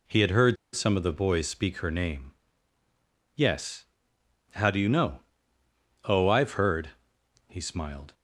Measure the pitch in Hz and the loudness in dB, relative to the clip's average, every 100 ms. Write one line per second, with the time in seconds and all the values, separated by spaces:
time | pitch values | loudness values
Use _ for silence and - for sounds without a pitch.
0 | _ 107 101 101 123 110 _ - 110 98 | _ 0 2 4 4 2 _ -4 0 0
1 | 87 80 95 87 80 - 98 - 85 82 | 0 0 0 0 -2 -4 -4 -4 -6 -4
2 | 87 71 67 _ _ _ _ _ _ _ | -4 -6 -14 _ _ _ _ _ _ _
3 | _ _ _ - 135 73 - - _ _ | _ _ _ 0 0 0 -8 -14 _ _
4 | _ _ _ _ _ - 104 98 101 151 | _ _ _ _ _ 0 0 2 2 2
5 | 113 71 _ _ _ _ _ _ _ _ | 0 -4 _ _ _ _ _ _ _ _
6 | - 95 95 113 143 - 101 82 78 - | 0 2 4 2 0 0 0 0 -6 -16
7 | _ _ _ _ _ 90 - 87 76 71 | _ _ _ _ _ -12 -8 -8 -8 -10
8 | 73 _ | -16 _